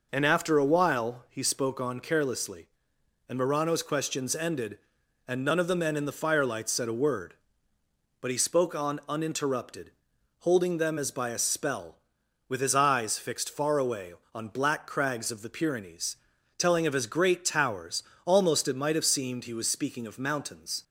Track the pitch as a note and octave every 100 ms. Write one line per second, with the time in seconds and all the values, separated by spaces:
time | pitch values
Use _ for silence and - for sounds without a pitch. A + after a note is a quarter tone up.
0 | _ C3+ D3 E3 - D3+ C#3 E3+ F3+ C3
1 | A2+ B2 - - B2+ - C3+ C3 B2 B2
2 | - D#3+ C3+ A2 - F2 - _ _ _
3 | _ _ - B2+ C3 D3 D#3+ D#3+ - D3
4 | B2+ D3 B2+ D3 E3 D3+ G#2+ G#2 _ _
5 | _ _ - B2+ C3+ E3+ F3 F3+ D#3+ D3+
6 | C#3+ - D#3+ D#3 C3 A2 A2+ - A#2 A2+
7 | D3 A2+ F2 - _ _ _ _ _ _
8 | _ _ B2+ B2 - E3+ F3 D#3 C#3+ D3
9 | - D3+ D#3+ - C#3+ B2 - G2 E2 _
10 | _ _ _ _ E3+ F3+ F3+ E3+ D#3+ D#3+
11 | C3+ - A#2+ A#2 - - D3+ A2+ E2 -
12 | _ _ _ _ _ B2+ C3+ C3+ C#3+ C3
13 | G#2+ - - A2+ - - D3 D3 B2+ G#2+
14 | F2+ E2+ _ A2+ A2 B2 C#3 D#3 - -
15 | C#3 A#2+ A2 A2+ A2 - D#3+ B2 F#2 E2
16 | - - _ _ _ - F3 E3+ D#3+ C#3
17 | A2+ D3 F#3 F3+ - D#3 C3+ G2 E2+ -
18 | - - - G3 F3+ C#3+ - B2+ D3 D#3
19 | - - C3 B2 A#2+ A2+ A2 - C#3+ C3
20 | A2+ G#2+ C3+ D3 - E2+ E2+ - -